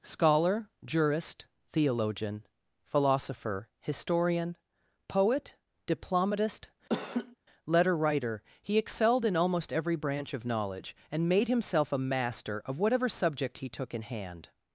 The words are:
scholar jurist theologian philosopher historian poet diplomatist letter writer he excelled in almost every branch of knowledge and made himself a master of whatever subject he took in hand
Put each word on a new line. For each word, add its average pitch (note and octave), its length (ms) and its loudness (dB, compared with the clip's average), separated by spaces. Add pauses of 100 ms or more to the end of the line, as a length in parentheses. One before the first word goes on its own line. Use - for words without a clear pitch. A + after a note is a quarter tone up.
scholar E3+ 640 2 (160)
jurist D3+ 600 -2 (260)
theologian A2 760 0 (360)
philosopher C3+ 840 0 (100)
historian E3+ 800 -2 (500)
poet A3 500 0 (280)
diplomatist G3 880 -2 (920)
letter F3 320 4
writer C#3+ 460 0 (180)
he G#3 160 -2
excelled A3+ 480 2
in G3 120 2
almost F3 360 0
every D#3+ 240 0
branch C#3+ 380 -4
of A#2+ 100 -8
knowledge G#2+ 500 -2 (160)
and E3+ 200 0
made G#3 180 4
himself G3 460 0
a C3+ 40 0
master B2+ 680 -2
of C3 120 -6
whatever A3+ 300 2
subject D3+ 500 -2
he C3 120 -8
took - 240 -8
in A2+ 80 -4
hand F#2 480 -10 (240)